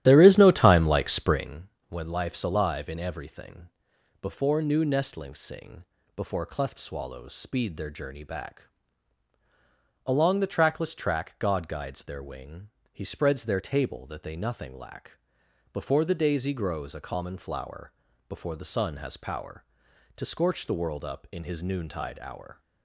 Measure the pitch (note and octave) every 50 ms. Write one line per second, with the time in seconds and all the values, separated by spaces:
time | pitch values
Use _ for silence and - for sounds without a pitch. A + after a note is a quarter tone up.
0 | _ C3 C3+ D3 F3 G3 F#3+ G#3 G3+ F#3+ F3 - - G#2 F2+ E2+ D#2+ D#2 D2+ C#2+
1 | - - - - - D#2+ D2+ C2+ - A#1+ C#2 D#2 F2+ G2 _ _ _ _ E2+ E2+
2 | D#2+ E2 E2 F2+ F2+ E2+ - - - F2+ F2+ G#2 G2 E2+ D2+ - - - D#2+ E2
3 | F2 F2+ E2+ E2 C#2+ - _ - - - - - F2 - _ _ _ _ _ _
4 | _ _ _ _ - - - - C#3 C#3 D3+ D#3 D#3 D3 D3 D#3 D#3+ D3 C#3 C#3
5 | C3+ - - D#2+ D2 C#2 - - - - - G1+ - - - E2+ - _ _ _
6 | _ _ _ - G2 - - F2 E2 - - - C#3 C3 - - - - - D2+
7 | C2+ C2 B1+ B1 A#1+ - - - - - - C3 A#2+ G2+ D#2+ D#2 D#2 D2+ D2 -
8 | D2 C2 C2+ D2 D2 - E2 D2+ A1+ G1+ - - - _ _ _ _ _ _ _
9 | _ _ _ _ _ _ _ _ _ _ _ _ _ _ _ _ _ _ _ _
10 | _ - C3 C#3+ D#3+ F3 F#3+ G3+ G3 F#3+ - - D#3+ D#3+ - - E3 - - -
11 | - G2 E2 D#2+ E2 - _ _ - G2+ G2 F#2 E2+ - D#2 D2 C#2+ C2+ C#2 -
12 | - - D2 C#2 C#2 C#2 C2 C2 C2 D2 D#2+ F2+ G#2 G#2+ _ _ _ _ _ -
13 | G2 - - _ D3 C#3+ D3 B2+ - A2+ G2+ F#2+ - - - C#3+ C3+ - - A#1+
14 | C2+ C2+ D2+ D#2 - D#2 D#2+ E2 G2 A#2 A#2+ - - C2 C2 C2 A#1+ G#1+ - -
15 | _ - - _ _ _ _ _ _ _ _ _ _ _ _ G2+ - - C3+ D3+
16 | D#3+ D#3 F#3 D3+ D#3+ D3+ C#3+ C#3 A#2+ C#3 C#3+ B2+ G#2 F#2 E2 D#2 C#2+ C#2+ - E2+
17 | - - F2+ F2+ F2 F2+ F#2 F2+ - - D2+ C2+ - - - - - - _ _
18 | _ _ _ _ _ _ E2 - - F2 D#2+ D#2 D2+ - - B2 G#2+ E2+ D2 C2+
19 | C#2 C2+ - - - - F2 A#1 G1+ G1+ - - _ _ _ _ _ _ _ _
20 | _ _ _ - B2+ - - - E3+ F3+ F3 - - - G#2 E2+ E2+ D#2+ D2+ D2
21 | D2 C#2+ C#2 - - - - E2+ E2 F2 F2 D#2+ E2+ F2+ G2 F2+ E2 D2+ - D2+
22 | C2 B1 - - A#1+ C2 B1 G1+ G1+ - - _ _ _ _ _